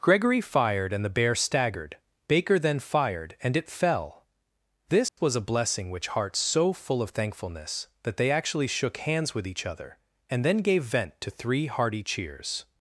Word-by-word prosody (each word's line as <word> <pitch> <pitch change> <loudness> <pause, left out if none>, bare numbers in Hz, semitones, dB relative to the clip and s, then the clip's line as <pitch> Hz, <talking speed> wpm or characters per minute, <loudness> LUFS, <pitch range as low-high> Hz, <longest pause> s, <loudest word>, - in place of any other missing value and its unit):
Gregory 240 +7 +6
fired 100 - +1
and 105 0 -2
the 105 - -2
bear 120 +3 +3
staggered. 100 - +1 0.3
Baker 175 +6 +5
then 155 -5 +1
fired 120 - -1
and 125 +1 0
it 160 +1 0
fell! 175 -2 -1 0.6
This 245 -6 +2
was 150 -6 +3
a 115 -5 -3
blessing 115 -5 0
which 90 -1 -4
hearts 105 -3 -1
so 170 +4 +3
full 130 -9 -2
of 100 - -8
thankfulness 95 -8 -5 0.2
that - - -5
they 125 +3 +3
actually 150 -1 +1
shook 130 0 -1
hands 155 -3 -1
with 110 -4 -4
each 90 -2 -5
other, - - -10 0.3
and 125 -2 -1
then 180 +8 +4
gave 195 -5 +3
vent 115 - -2
to - - -5
three 130 +6 -2
hearty 115 -6 -1
cheers. 90 -7 -5
125 Hz, 175 wpm, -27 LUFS, 105-160 Hz, 0.6 s, Gregory